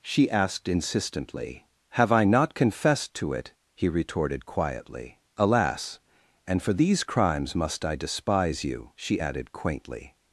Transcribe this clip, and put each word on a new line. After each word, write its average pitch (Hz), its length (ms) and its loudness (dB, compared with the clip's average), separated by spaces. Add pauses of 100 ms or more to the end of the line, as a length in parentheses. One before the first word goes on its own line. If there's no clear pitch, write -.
she - 280 2
asked 98 380 0
insistently. 76 1000 -4 (240)
"Have 117 200 4
I 113 120 6
not 120 300 4
confessed 139 640 2
to 71 180 -4
it?" 60 200 -8 (220)
he - 140 0
retorted 78 560 -2
quietly. 64 760 -6 (180)
"Alas! 101 640 2 (480)
And 92 140 0
for 107 120 0
these 101 300 2
crimes 76 520 0
must 82 300 -2
I 78 100 -2
despise 80 680 -2
you," 60 320 -6
she - 260 -4
added 67 340 -6
quaintly. 62 640 -8 (180)